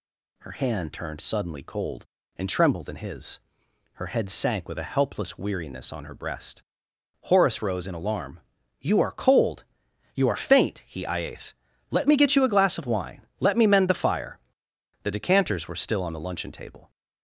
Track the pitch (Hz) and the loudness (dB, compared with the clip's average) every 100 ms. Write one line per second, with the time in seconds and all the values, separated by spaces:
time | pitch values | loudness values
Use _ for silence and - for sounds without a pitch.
0 | _ _ _ _ - - 131 107 80 - | _ _ _ _ -16 -4 -2 -2 -4 -6
1 | 80 78 - 107 87 71 - 107 87 64 | -8 -4 -2 -2 -4 -8 -8 -6 -6 -6
2 | - _ _ - 95 - 160 95 76 78 | -14 _ _ -6 -4 2 2 2 -6 -8
3 | 101 71 - - _ _ _ _ _ - | -8 -8 -10 -12 _ _ _ _ _ -10
4 | 90 120 98 - 131 107 - 82 78 - | -4 -4 -2 0 0 -2 -4 -8 -4 -2
5 | 139 - 98 - 101 95 78 64 - 78 | -2 -2 -8 -4 -4 -4 -6 -8 -8 -10
6 | 73 73 80 67 - - _ _ _ _ | -12 -8 -8 -6 -8 -10 _ _ _ _
7 | _ _ - 185 151 - 104 92 90 85 | _ _ 2 4 4 2 -2 -2 -4 -4
8 | 95 104 67 80 _ _ _ _ 143 208 | -4 -4 -6 -12 _ _ _ _ 0 2
9 | 107 - - 269 98 - _ _ _ _ | 2 2 4 6 4 -2 _ _ _ _
10 | _ - 131 101 - 277 135 - _ 92 | _ 0 0 0 4 4 4 -2 _ -8
11 | - 87 80 60 - _ _ _ _ 120 | -4 -4 -4 -8 -16 _ _ _ _ 0
12 | 269 285 285 277 262 202 190 - 135 107 | 4 4 6 4 4 4 2 0 0 -2
13 | 69 - _ _ - 220 220 196 185 175 | -2 -12 _ _ 0 4 6 6 4 2
14 | 117 80 58 - _ _ _ _ _ _ | 2 0 -4 -14 _ _ _ _ _ _
15 | 101 101 - 196 190 92 - 85 - 104 | -4 -4 2 2 4 -2 -2 -6 -2 -2
16 | 87 80 87 87 69 - 57 - - _ | -2 -4 -6 -6 -8 -10 -14 -14 -20 _
17 | _ _ | _ _